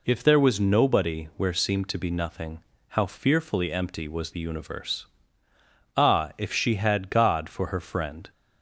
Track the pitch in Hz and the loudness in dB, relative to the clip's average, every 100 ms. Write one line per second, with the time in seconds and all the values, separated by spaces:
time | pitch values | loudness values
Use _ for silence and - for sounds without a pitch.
0 | - 123 - 151 135 104 98 101 131 117 | -2 2 4 6 4 4 4 4 4 2
1 | 85 80 78 - 95 85 - 98 95 90 | 2 -4 -8 -4 -2 0 -2 -2 -2 -4
2 | 87 85 82 - 82 82 _ _ _ - | -4 -2 -4 -6 -10 -10 _ _ _ -2
3 | 98 - 131 160 - 95 87 87 90 - | -2 -2 0 0 0 -2 0 -2 -4 -6
4 | 78 80 80 87 82 80 - 76 - - | -8 -6 -6 -6 -6 -6 -8 -12 -8 -8
5 | - _ _ _ _ _ _ _ _ - | -10 _ _ _ _ _ _ _ _ 2
6 | 139 90 76 - 104 - - 104 107 104 | 4 4 0 -6 -6 -2 0 0 2 0
7 | 95 113 113 80 80 - 92 87 - 90 | 0 2 4 2 -4 -6 -4 -4 -4 -4
8 | 76 80 98 _ _ _ | -4 -8 -16 _ _ _